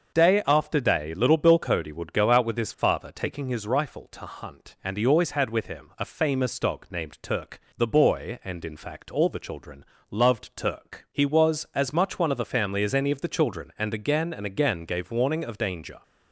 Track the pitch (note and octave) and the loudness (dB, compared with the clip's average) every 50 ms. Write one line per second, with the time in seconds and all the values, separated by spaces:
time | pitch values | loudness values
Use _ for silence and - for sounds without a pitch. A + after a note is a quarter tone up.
0 | _ _ _ E3 E3 F3+ G3 G3+ - - C#3+ D3+ - - - D3 A#2+ A2 F2+ D#2 | _ _ _ 4 6 6 6 4 2 4 2 2 2 2 -2 0 2 2 2 2
1 | D2+ D#2 D#2+ F2+ A2+ B2+ D#3 D3+ - E3 E3 E3 - - A2 F2+ D#2 - D2+ E2 | 0 -4 -2 0 4 4 4 6 8 6 6 6 4 0 0 0 0 -4 -6 -8
2 | E2+ - - G#2 G#2 A2+ A#2+ B2+ A#2 A2+ G#2+ A#2 A2+ - - _ - G2+ F2 D#2 | -8 -2 0 2 4 6 4 4 4 2 -2 -2 -4 -6 -4 _ 0 0 0 0
3 | - D2+ - - - - - - C#3 B2+ B2 A2+ G2+ G#2 A#2+ C#3+ D3+ - - - | -4 -12 -8 -6 -6 -6 -6 -6 -6 -4 -4 -4 -2 -2 -2 -2 -2 -4 -10 -16
4 | - _ - - - F2+ - - - F#2+ C#2+ - _ - - _ - F#2+ G2 G2+ | -16 _ -16 -14 -12 -12 -12 -12 -12 -12 -14 -16 _ -20 -20 _ -8 -6 -2 0
5 | G#2+ B2 D3 E3+ F3 - - D3 C3+ A2+ A2 A2+ - - F2 D2 D2+ D#2 _ - | 2 4 4 4 2 0 0 -2 -2 0 -2 -4 -4 -4 -12 -12 -12 -20 _ -10
6 | G2+ - - - D#3+ D3 C#3 C3 C3 B2 - - - G2+ D#2 - - _ F2+ F2 | -10 -10 -2 -2 0 0 2 0 0 -2 -2 -2 -2 -2 -2 -4 -10 _ -8 -8
7 | D#2+ D#2+ - _ - - A2+ F2+ D#2+ _ - - _ _ _ - A#2 A2+ G#2+ D3+ | -8 -8 -12 _ -6 -4 -4 -4 -4 _ -18 -20 _ _ _ -2 -2 2 4 4
8 | C#3+ A2+ E2+ C#2 C#2+ E2+ A#2 - - F#2+ F2+ E2+ E2 E2 D#2 D2 - - D#2 - | 4 4 2 0 -4 -8 -10 -8 -8 -8 -8 -6 -8 -8 -10 -10 -12 -12 -12 -12
9 | - - - C#3 E3 F3 A2 F#2 - - D#2+ D2 - D2+ C#2 C#2 - _ _ _ | -14 -6 -2 0 0 0 -2 -6 -8 -8 -10 -10 -10 -14 -16 -16 -20 _ _ _
10 | _ _ - G#2+ A#2+ B2+ B2 - - - _ - - G#2 - - _ _ - - | _ _ 0 2 4 4 4 0 -6 -18 _ -4 -4 -4 -4 -4 _ _ -20 -20
11 | - _ _ - C#3+ C#3 D3 D#3+ D#3+ D#3+ D#3+ D3+ - _ _ C#3 C#3 - - D#3+ | -20 _ _ 0 0 2 4 4 4 4 2 -2 -8 _ _ -4 -4 -2 0 0
12 | F#3+ - - - F3 D3+ C3+ A#2+ A2+ - - A#2+ G#2+ G2 G2 G2+ G#2 G#2 A#2 C3+ | 0 -2 0 -2 0 0 0 -2 -4 -2 -2 -2 -2 0 0 0 0 0 0 0
13 | C#3 C#3+ C#3+ C#3+ - E3 - - D#3 A#2+ F2 E2+ D2 - - - G#2+ A2 G#2 G#2+ | 0 0 -2 -2 -4 -6 0 0 0 0 0 -6 -10 -12 -6 -4 -4 -4 -4 -4
14 | G#2 C#3 D3 D#3 D#3+ E3+ E3 G#2 G2+ G2+ G2 A#2+ D3 C3 F#2+ E2 E2 - F2+ F2+ | -2 0 0 0 0 -4 -6 -6 -6 -6 0 0 0 0 0 -2 -4 -4 -4 -4
15 | F2 - A2 A#2 B2 C#3 D#3 D#3+ D#3 A#2+ G#2+ - A2 G2 F#2 E2 D2+ - - - | -4 -2 -2 0 0 0 0 -2 -4 -6 -4 -4 -4 -4 -2 -6 -10 -14 -16 -18
16 | _ _ _ _ _ _ | _ _ _ _ _ _